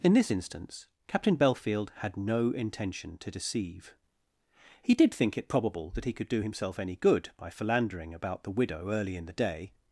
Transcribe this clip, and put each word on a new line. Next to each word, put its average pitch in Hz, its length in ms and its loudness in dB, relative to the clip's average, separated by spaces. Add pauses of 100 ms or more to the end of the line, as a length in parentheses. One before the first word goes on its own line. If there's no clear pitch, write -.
In 180 100 8
this 233 200 6
instance - 560 -6 (200)
Captain 196 280 2
Bellfield 117 600 2
had 104 180 -6
no 117 360 0
intention 101 680 -6
to - 120 -10
deceive. 92 680 -8 (840)
He 240 140 4
did 311 180 8
think - 240 2
it 113 120 -8
probable 92 420 0
that 110 140 -6
he 120 80 -2
could - 160 -6
do 113 120 0
himself 104 380 -6
any 92 180 -6
good 120 400 4
by 85 140 -12
philandering 104 640 -2
about 92 300 -8
the 101 80 -8
widow 95 400 -2
early 98 240 -2
in 85 100 -10
the 87 80 -14
day. 92 380 -4 (200)